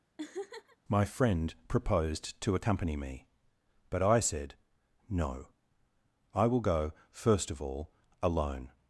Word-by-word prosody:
My 105 -2 +5
friend 95 - +1
proposed 80 -1 0
to - - +2
accompany 90 -6 0
me. 65 -3 -9 0.6
But 90 - -2
I 110 +5 +7
said: 75 -9 -1 0.5
'No. 70 -7 -3 0.8
I 110 +4 +5
will 125 +1 +3
go, 80 -8 +1 0.2
first - - +3
of - - -7
all, 70 +3 -7 0.3
alone. 70 -7 -1
80 Hz, 115 wpm, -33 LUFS, 70-100 Hz, 0.8 s, I